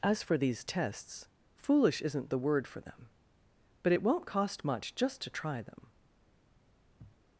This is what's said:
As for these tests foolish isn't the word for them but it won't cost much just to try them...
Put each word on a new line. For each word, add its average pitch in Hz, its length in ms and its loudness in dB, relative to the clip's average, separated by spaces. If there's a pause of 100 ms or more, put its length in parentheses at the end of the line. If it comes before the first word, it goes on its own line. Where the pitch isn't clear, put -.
As 208 200 2
for 165 140 2
these 127 260 0
tests - 640 -6 (260)
foolish 277 480 4
isn't 143 300 -2
the 131 100 0
word 143 260 0
for - 140 -12
them - 300 -18 (720)
but 175 100 4
it 175 100 4
won't 320 240 2
cost - 380 -2
much 127 320 -2
just 262 240 -2
to - 100 -10
try 139 320 -6
them... - 300 -18 (1500)